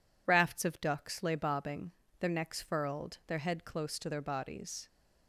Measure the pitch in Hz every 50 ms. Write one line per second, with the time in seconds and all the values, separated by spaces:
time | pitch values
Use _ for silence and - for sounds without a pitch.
0 | _ - _ _ _ - 180 175 175 160 - - - 175 160 - - 156 147 147
1 | _ - - - - 165 160 151 160 151 143 139 143 147 143 - - 170 - _
2 | _ _ _ - - 175 170 160 165 - - - - - 170 156 147 143 143 151
3 | - 170 - - _ - 165 156 139 180 170 165 - - - 170 151 151 - -
4 | - 160 151 147 139 151 139 135 135 - - - - - - - - - _ _
5 | _ _ _ _ _